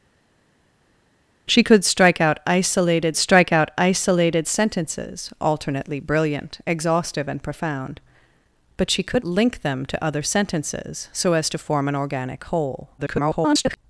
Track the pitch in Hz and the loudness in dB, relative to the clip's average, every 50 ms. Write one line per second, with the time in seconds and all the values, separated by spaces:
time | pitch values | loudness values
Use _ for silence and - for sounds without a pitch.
0 | _ _ _ _ _ _ _ _ _ _ _ _ _ _ _ _ _ _ _ _ | _ _ _ _ _ _ _ _ _ _ _ _ _ _ _ _ _ _ _ _
1 | _ _ _ _ _ _ _ _ _ - - 240 220 - 226 202 175 - - - | _ _ _ _ _ _ _ _ _ 2 4 4 6 8 6 6 6 2 4 6
2 | 190 180 170 - 165 156 147 - _ - 180 185 185 - - 196 180 170 170 165 | 6 4 6 4 2 0 0 0 _ 0 0 2 2 0 0 0 2 2 2 2
3 | 160 160 151 - - - 196 180 175 - 175 160 156 - - - 180 185 190 - | 0 0 -2 -2 2 6 6 6 6 6 4 2 2 2 0 0 2 2 2 2
4 | - - 185 175 170 170 165 165 156 - - - 214 214 - 185 160 - - - | 2 2 4 4 4 4 2 0 -2 0 0 0 0 0 0 -2 -4 -4 -6 -10
5 | - - 185 180 - - - _ - 156 156 151 - - 139 139 - - 151 139 | -10 -10 -12 -14 -14 -14 -10 _ 0 0 0 0 -2 -4 -4 -4 -4 -6 -8 -8
6 | - - 151 156 160 156 147 139 - 165 - - - - 170 156 156 170 165 170 | -2 0 0 2 2 0 -2 -4 -8 -12 -16 -10 -4 -4 -4 -2 0 0 0 0
7 | 165 - - 160 143 139 139 147 - 147 143 - 175 160 147 135 131 135 147 - | 0 -2 -6 -6 -4 -4 -6 -6 -6 -8 -6 -4 -4 -4 -4 -4 -6 -8 -12 -16
8 | _ _ _ _ _ _ _ _ _ _ _ _ _ _ _ - 190 - - - | _ _ _ _ _ _ _ _ _ _ _ _ _ _ _ -4 -2 0 0 -4
9 | 185 - - 247 - 170 175 196 226 254 - - - 147 135 131 139 - - - | -2 -2 -2 -2 -2 0 0 2 2 2 0 -2 -4 -4 -4 -4 -6 -6 -6 -4
10 | - 156 143 147 143 - - 202 208 - - 160 147 - - - - - - - | -4 -4 -4 -4 -4 -2 0 0 0 0 -2 -4 -4 -4 -8 -8 -10 -10 -12 -12
11 | - - - - - 185 170 160 151 - - 156 - - 151 143 139 143 143 139 | -14 -12 -8 -2 0 2 2 2 0 -2 -6 -6 -4 -2 -2 0 0 0 -2 -2
12 | 139 143 147 131 127 127 139 - - - - 170 151 135 123 - - _ _ - | -4 -4 -4 -6 -6 -8 -10 -12 -8 -4 -2 -2 -2 -4 -6 -10 -14 _ _ -8
13 | 143 - - 147 147 151 - - 160 156 302 294 - 254 - _ _ | -8 -4 -2 0 0 0 0 0 2 2 2 2 0 -2 -6 _ _